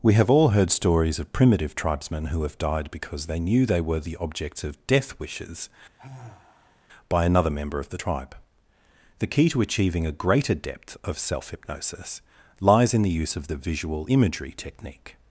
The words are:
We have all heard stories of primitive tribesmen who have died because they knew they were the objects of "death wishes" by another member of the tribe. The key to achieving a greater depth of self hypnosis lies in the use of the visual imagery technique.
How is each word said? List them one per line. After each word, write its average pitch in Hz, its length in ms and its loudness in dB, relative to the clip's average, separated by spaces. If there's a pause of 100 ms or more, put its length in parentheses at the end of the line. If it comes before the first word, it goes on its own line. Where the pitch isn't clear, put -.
We 110 120 6
have 110 160 6
all 151 180 6
heard 101 220 4
stories 82 480 2
of 78 120 -8
primitive 110 440 4
tribesmen 78 500 -4
who 78 160 -4
have 73 160 -6
died 76 320 -4
because 78 380 -10
they 82 120 -6
knew 113 280 2
they 90 140 2
were 80 180 -2
the 80 200 -10
objects 78 440 -8
of - 240 -10
"death 131 320 0
wishes" - 500 -14 (1400)
by 85 160 2
another 87 260 4
member 73 300 -6
of - 80 -12
the 92 80 -10
tribe. 71 400 -8 (840)
The - 160 -6
key 160 160 4
to 123 140 0
achieving 87 420 0
a 78 140 -4
greater 107 340 2
depth - 500 -8
of 95 140 -6
self - 320 -6
hypnosis - 720 -12 (380)
lies 107 340 4
in 113 80 4
the 92 160 2
use 80 180 -2
of 73 120 -8
the 78 100 -6
visual 78 520 -6
imagery 101 480 2
technique. - 640 -16 (120)